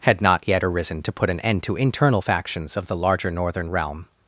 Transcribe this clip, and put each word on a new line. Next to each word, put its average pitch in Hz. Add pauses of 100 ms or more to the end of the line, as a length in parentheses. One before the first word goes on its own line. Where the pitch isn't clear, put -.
had 107
not 92
yet 92
arisen 87
to 107
put 98
an 87
end 104
to 98
internal 127
factions 87
of 95
the 92
larger 90
Northern 87
realm. 80 (200)